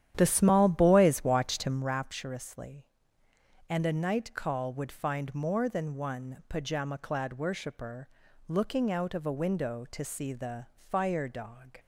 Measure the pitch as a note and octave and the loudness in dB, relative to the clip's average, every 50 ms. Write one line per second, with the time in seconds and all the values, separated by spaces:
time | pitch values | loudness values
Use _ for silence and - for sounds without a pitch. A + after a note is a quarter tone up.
0 | _ _ _ - F3+ - - - G3 F#3+ F#3+ G3 G3+ G3 E3 - F3 F3 F#3 G3 | _ _ _ 4 4 6 6 6 6 8 8 8 6 6 6 6 8 8 10 10
1 | G3 E3 C3+ - - C3 B2+ B2+ B2+ - - - - C3+ C3 C3+ C3 C3 C3 C3+ | 8 8 6 4 2 2 2 2 2 0 -4 -4 -2 -2 -2 -2 -2 -2 -2 -4
2 | C3+ - - - - C3+ B2+ B2 - - - - A#2+ B2+ C#3 C#3+ - _ _ _ | -4 -6 -10 -12 -10 -8 -10 -10 -10 -14 -12 -14 -14 -14 -14 -18 -20 _ _ _
3 | _ _ _ _ _ _ _ _ _ _ _ - - _ E3+ E3 E3 E3 D#3 D#3 | _ _ _ _ _ _ _ _ _ _ _ -20 -8 _ -2 0 0 0 0 0
4 | E3+ F3+ G3+ A#3+ A3+ - - - - E3 C#3 B2+ B2+ C3 C3 C#3 C#3 C3 - - | 0 0 0 -2 -2 -6 -10 -6 -4 -2 -2 -2 -4 -4 -4 -6 -8 -8 -8 -6
5 | - D3+ C#3+ C#3+ C#3+ C3 B2+ D3 D3 D#3+ F#3+ A3 B3 B3+ - E3+ D#3+ D3+ C#3+ C3+ | -4 -4 -2 -2 -4 -4 -4 -4 -2 -2 0 0 -2 -2 -2 -4 -4 -4 -6 -6
6 | C#3+ C#3 C3 B2+ B2+ C3 C3 - - _ - D#3+ C#3+ - D#3 D3 C#3 C#3+ C#3+ C#3 | -4 -6 -6 -6 -8 -12 -14 -14 -12 _ -6 -6 -4 -2 -4 -2 -2 -4 -6 -8
7 | - - D3+ C3+ C3+ B2+ B2+ B2+ D3+ F3 F#3+ - - D3+ - - B2 A#2 A#2+ B2 | -6 -4 -4 -2 -2 -4 -6 -4 -4 -4 -4 -4 -8 -10 -10 -10 -12 -10 -10 -12
8 | C#3 _ - _ _ _ - - - - D#3+ F#3 A3 - - C4 B3+ A3 F#3 F3 | -16 _ -20 _ _ _ -20 -20 -10 -2 -2 -2 -2 0 -2 -2 0 0 0 -2
9 | F3+ F3+ - F3 D3+ D#3 C#3 C3+ E3 F#3 G3 E3+ D3 A#2 A#2+ A#2+ B2 - - - | -2 -2 -4 -4 -4 -4 -2 -2 0 0 0 0 -2 -4 -4 -8 -10 -12 -10 -10
10 | D3 - - - D3 C3+ C3 A#2+ B2+ A#2+ A#2+ A#2 A#2+ - _ _ - - - F#3+ | -8 -8 -8 -8 -6 -8 -6 -6 -8 -8 -8 -10 -12 -16 _ _ -8 -2 -2 0
11 | F#3+ F#3+ F3+ D#3+ C#3+ B2+ - B2 A2 A2 A#2 B2 C3 C3 - - _ | 0 0 0 -2 -4 -4 -6 -10 -12 -12 -16 -20 -20 -20 -20 -20 _